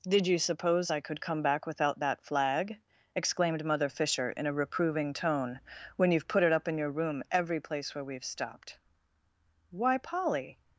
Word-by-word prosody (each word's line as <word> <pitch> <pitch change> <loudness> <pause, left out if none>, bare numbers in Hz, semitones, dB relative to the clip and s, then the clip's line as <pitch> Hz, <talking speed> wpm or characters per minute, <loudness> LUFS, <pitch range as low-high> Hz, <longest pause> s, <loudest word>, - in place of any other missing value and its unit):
"Did 200 0 +5
you 180 -1 +4
suppose 170 +1 +2
I 150 -2 0
could 155 +1 -7
come 160 -2 -3
back 145 +1 +2
without 150 -3 0
that 140 -2 -1
flag," 145 +9 0 0.4
exclaimed 170 -3 +1
Mother 150 -2 +2
Fisher 145 -5 +1
in 150 - -5
a 145 - 0
reproving 150 +1 0
tone, 135 -6 -1 0.4
"when 185 -1 +5
you've 160 -4 +3
put 200 - +3
it 165 -2 +6
up 160 +1 +1
in 160 - -2
your 150 -1 -1
room 155 -1 -2
every 170 -3 +1
place 145 -1 -5
where 145 -1 -6
we've 135 -2 -9
stopped? - - -7 0.9
why, 255 +8 +2
Polly!" 355 +7 -3
155 Hz, 180 wpm, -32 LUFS, 145-175 Hz, 0.9 s, it